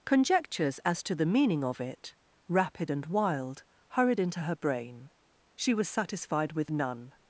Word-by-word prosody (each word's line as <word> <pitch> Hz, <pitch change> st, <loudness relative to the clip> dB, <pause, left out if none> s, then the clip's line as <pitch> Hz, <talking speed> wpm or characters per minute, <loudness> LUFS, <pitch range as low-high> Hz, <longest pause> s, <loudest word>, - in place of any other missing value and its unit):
Conjectures 265 Hz, -, +3 dB
as 175 Hz, 0 st, +1 dB
to 190 Hz, -, -2 dB
the 160 Hz, -1 st, +1 dB
meaning 195 Hz, -, +4 dB
of 125 Hz, 0 st, -3 dB
it, 125 Hz, +1 st, -9 dB, 0.3 s
rapid 180 Hz, -3 st, +1 dB
and 145 Hz, 0 st, -3 dB
wild, 155 Hz, -9 st, -1 dB, 0.3 s
hurried 250 Hz, -4 st, +3 dB
into 175 Hz, -2 st, 0 dB
her 170 Hz, +1 st, -2 dB
brain; 125 Hz, -3 st, -4 dB, 0.5 s
she 255 Hz, -, +2 dB
was 215 Hz, -2 st, 0 dB
satisfied 165 Hz, -7 st, -2 dB
with 155 Hz, -1 st, -2 dB
none. 130 Hz, -3 st, -3 dB
160 Hz, 155 wpm, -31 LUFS, 140-200 Hz, 0.5 s, meaning